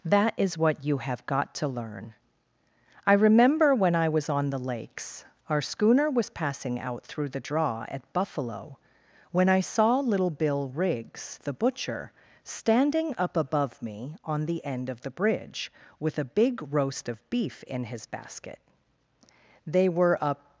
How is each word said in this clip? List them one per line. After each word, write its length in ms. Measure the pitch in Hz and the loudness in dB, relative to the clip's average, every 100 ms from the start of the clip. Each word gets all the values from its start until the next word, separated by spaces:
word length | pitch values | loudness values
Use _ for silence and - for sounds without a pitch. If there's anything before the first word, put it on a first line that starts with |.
That 300 | 165 202 214 | 2 2 2
is 220 | - 196 160 | 0 -2 2
what 260 | 160 - | 0 2
you 140 | 139 139 | -2 -2
have 280 | 123 123 | -2 -6
got 280 | - 139 143 | -2 -2 -2
to 120 | - 147 | -4 -4
learn. 460 | 120 113 107 113 - _ _ _ _ _ _ _ - | -4 -8 -10 -12 -16 _ _ _ _ _ _ _ -4
I 80 | - | 2
remember 640 | 202 214 220 247 311 302 | 6 8 8 6 6 4
when 200 | 254 185 | 4 4
I 140 | 170 160 | 4 2
was 200 | 151 151 | 0 0
on 200 | 143 143 | -2 0
the 100 | 135 | -2
Lakes, 680 | 127 120 113 - - - - _ - | -4 -6 -8 -14 -16 -16 -20 _ -2
our 140 | 151 | -2
schooner 480 | - - 208 254 302 | -2 0 4 4 4
was 200 | 254 - | 0 -2
passing 500 | - 151 135 123 123 | -4 -4 -4 -6 -4
out 260 | 127 123 | -6 -8
through 240 | - - 143 | -8 -6 -4
the 100 | 139 | -4
draw 460 | - 151 151 113 - | -4 0 0 -2 -6
at 240 | 135 _ | -10 _
Buffalo 640 | 180 196 - 123 101 147 131 _ _ _ _ _ | -4 -2 -4 -6 -8 -12 -18 _ _ _ _ _
when 160 | 175 185 | 2 4
I 120 | 190 | 4
saw 400 | 185 - 220 262 | 2 2 2 2
little 300 | 269 202 180 | 2 2 0
Bill 400 | 147 156 143 139 | 0 0 0 -4
Riggs, 680 | 131 190 123 117 - - - | -2 0 -2 -6 -14 -14 -10
the 100 | - | -10
butcher, 580 | 131 240 262 - 110 73 _ _ _ | -2 -2 -2 -6 -6 -8 _ _ _
standing 720 | - - - 226 294 320 320 240 | -16 -4 2 4 4 0 -2 -2
up 200 | 175 175 | -2 -2
above 440 | 143 151 135 - | 0 0 -2 -4
me 360 | 113 104 131 160 | -10 -10 -12 -10
on 220 | - 151 151 | -6 -4 -2
the 160 | 170 | -4
end 240 | 143 127 127 | -4 -6 -6
of 120 | 123 | -8
the 100 | 135 | -10
bridge 600 | 135 208 156 - - - - - _ | -2 -2 -2 -6 -12 -12 -14 -20 _
with 180 | 190 - | -4 -4
a 80 | |
big 360 | 135 - 254 240 147 | -2 0 0 0 -2
roast 360 | 147 135 - - | 0 0 -4 -8
of 220 | 113 _ | -10 _
beef 340 | 240 170 - - | -2 -2 -6 -10
in 180 | 127 | -8
his 220 | 113 117 - | -6 -10 -10
basket. 520 | 110 110 - - - _ _ _ _ _ _ _ _ _ _ | -14 -12 -16 -16 -18 _ _ _ _ _ _ _ _ _ _
They 220 | - 180 190 | 0 4 4
were 300 | 170 175 175 | 4 4 4
a 160 | 147 143 _ _ | 0 -2 _ _